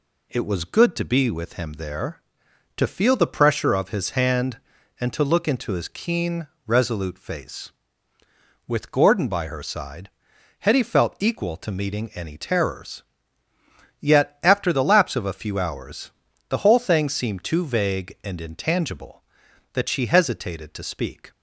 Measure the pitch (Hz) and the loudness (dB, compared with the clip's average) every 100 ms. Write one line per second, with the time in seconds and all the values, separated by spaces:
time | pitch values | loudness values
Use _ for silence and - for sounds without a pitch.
0 | _ _ _ 120 95 95 82 - 226 - | _ _ _ -4 0 -2 0 4 4 2
1 | 87 131 131 82 82 - 80 76 78 73 | 0 2 2 -2 -6 -6 -8 -6 -6 -4
2 | 127 - _ _ _ _ _ - 131 - | -6 -8 _ _ _ _ _ -4 -4 0
3 | 214 262 165 - 147 - 139 98 95 104 | 2 2 0 4 2 4 0 0 0 -4
4 | - 131 127 127 131 - _ _ _ _ | -2 0 2 0 -2 -6 _ _ _ _
5 | 123 - 143 165 160 127 - 90 - - | -6 -2 2 2 0 -2 -2 -4 -4 -10
6 | - 170 170 170 160 _ - 120 127 107 | -4 -2 -2 -4 -8 _ 2 2 2 -2
7 | 95 - - 78 - - - _ _ _ | -4 -6 -10 -10 -10 -16 -16 _ _ _
8 | _ _ _ _ _ _ - 117 - 127 | _ _ _ _ _ _ -6 -6 -2 4
9 | 170 220 127 90 78 78 - 82 71 76 | 4 4 0 -2 -4 -8 -8 -8 -8 -12
10 | 98 _ _ _ _ _ 196 262 - 143 | -16 _ _ _ _ _ 2 2 4 2
11 | 117 _ 214 220 95 80 - 92 101 104 | 2 _ -2 0 -6 -4 -6 -4 -2 -4
12 | 110 - 82 73 - 180 117 - - - | -6 -8 -10 -10 -2 0 0 -2 -14 -18
13 | _ _ _ _ _ _ _ _ _ _ | _ _ _ _ _ _ _ _ _ _
14 | 147 147 135 _ 170 202 185 139 139 208 | 4 4 4 _ 2 4 2 0 4 4
15 | - 120 98 - 107 98 87 69 65 - | 4 -2 -4 -4 -4 -2 -2 -4 -12 -14
16 | - _ _ _ _ 127 202 240 - 160 | -16 _ _ _ _ 2 4 4 4 2
17 | 147 - 120 95 - 170 160 120 101 95 | 2 -2 -4 -4 -2 -2 0 0 2 0
18 | 90 - 104 87 80 80 - 180 160 73 | -4 -10 -8 -6 -8 -6 -2 -2 -2 -6
19 | 65 - _ _ _ _ _ - - - | -12 -18 _ _ _ _ _ -4 -2 -2
20 | 117 175 165 113 95 80 78 - - - | 2 2 2 -4 -6 -8 -10 -12 -12 -6
21 | 107 - - _ | -6 -6 -20 _